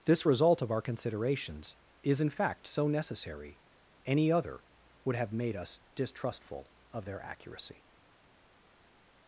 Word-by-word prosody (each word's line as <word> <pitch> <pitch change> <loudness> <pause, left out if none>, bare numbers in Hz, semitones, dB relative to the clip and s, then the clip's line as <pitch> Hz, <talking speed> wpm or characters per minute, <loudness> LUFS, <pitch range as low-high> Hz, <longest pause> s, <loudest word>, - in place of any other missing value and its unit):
This 165 +1 +6
result 155 +1 +7
of 120 - -2
our 110 0 +1
considerations 115 - -3 0.3
is 140 +1 +4
in 150 -1 +3
fact 140 - -1
so 150 0 +1
necessary, 80 - -2 0.5
any 150 +4 +4
other 170 0 +1 0.4
would 130 -2 0
have 120 -3 -2
made 115 -2 -2
us 90 - -8 0.2
distrustful 70 0 -5 0.2
of - - -7
their - - -8
accuracy. - - -8
130 Hz, 130 wpm, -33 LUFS, 110-150 Hz, 0.5 s, result